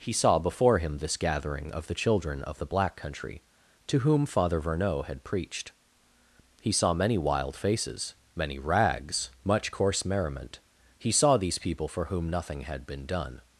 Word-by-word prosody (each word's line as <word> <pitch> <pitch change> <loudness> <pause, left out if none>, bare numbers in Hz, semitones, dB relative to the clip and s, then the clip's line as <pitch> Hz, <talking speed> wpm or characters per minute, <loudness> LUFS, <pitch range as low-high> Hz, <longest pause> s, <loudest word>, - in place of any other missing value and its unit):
He 115 - -4
saw 110 - +6
before 95 +7 +4
him 80 -3 -4
this - - -1
gathering 75 +1 -3
of 80 0 -7
the 85 - -5
children 85 -8 +1
of - - -10
the - - -6
Black 95 0 0
Country, - - -10 0.5
to 145 - +4
whom 145 +1 +4
Father 90 - +1
Verneau 80 0 -1
had - - -10
preached. - - -5 0.9
He - - -1
saw 85 - +4
many 100 +5 +2
wild 70 -3 -1
faces, - - -2 0.2
many 70 -3 -3
rags, 65 -1 +1
much - - +1
coarse 95 0 +1
merriment. 90 -8 -4 0.4
He 115 - -2
saw 140 +3 +8
these 90 -3 -1
people 80 -4 -4
for 90 +1 -4
whom 85 -4 -3
nothing 80 -4 -4
had 70 0 -9
been 70 -1 -10
done. 60 -2 -5
85 Hz, 170 wpm, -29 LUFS, 75-100 Hz, 0.9 s, saw